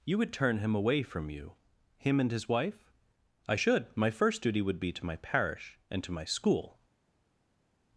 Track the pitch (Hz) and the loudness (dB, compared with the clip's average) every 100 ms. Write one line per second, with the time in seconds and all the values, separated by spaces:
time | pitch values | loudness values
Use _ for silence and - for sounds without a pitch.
0 | - 202 233 - 131 110 110 107 104 147 | 0 0 0 0 0 2 0 2 2 0
1 | 123 90 76 73 73 - _ _ _ _ | -2 -6 -6 -8 -12 -18 _ _ _ _
2 | 139 139 127 113 - 120 175 - _ _ | 2 2 2 -2 0 0 0 -6 _ _
3 | _ _ _ _ - 104 - 240 117 - | _ _ _ _ -2 2 4 2 0 0
4 | 110 110 220 220 120 107 98 90 92 - | 0 4 0 2 0 2 0 0 -4 -4
5 | 85 80 - 135 90 - - - _ 95 | -6 -6 -2 0 0 -4 -14 -20 _ -6
6 | - 85 80 - 214 170 - - _ _ | -4 -8 -6 -2 0 0 -2 -18 _ _
7 | _ _ _ _ _ _ _ _ _ | _ _ _ _ _ _ _ _ _